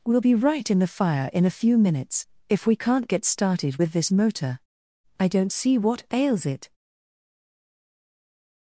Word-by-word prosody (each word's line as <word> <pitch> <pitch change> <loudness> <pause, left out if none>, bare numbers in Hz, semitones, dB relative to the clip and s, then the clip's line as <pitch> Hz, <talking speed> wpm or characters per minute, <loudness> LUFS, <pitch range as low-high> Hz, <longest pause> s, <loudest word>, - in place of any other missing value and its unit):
We'll 240 +1 +2
be 250 0 +4
right 265 0 +1
in 200 - +3
the 185 0 +2
fire 155 - -2
in 180 0 +2
a 185 - +3
few 230 +6 +2
minutes, 165 -12 +1 0.2
if 210 -2 -1
we 225 - +5
can't 245 +3 0
get 190 0 -2
started 175 -9 0
with 170 -1 0
this 170 +1 0
motor! 190 - 0 0.6
I 190 - +2
don't 190 +1 0
see 260 +3 +1
what 225 +3 -1
ails 240 - 0
it." 135 -2 -6
200 Hz, 165 wpm, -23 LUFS, 175-235 Hz, 0.6 s, we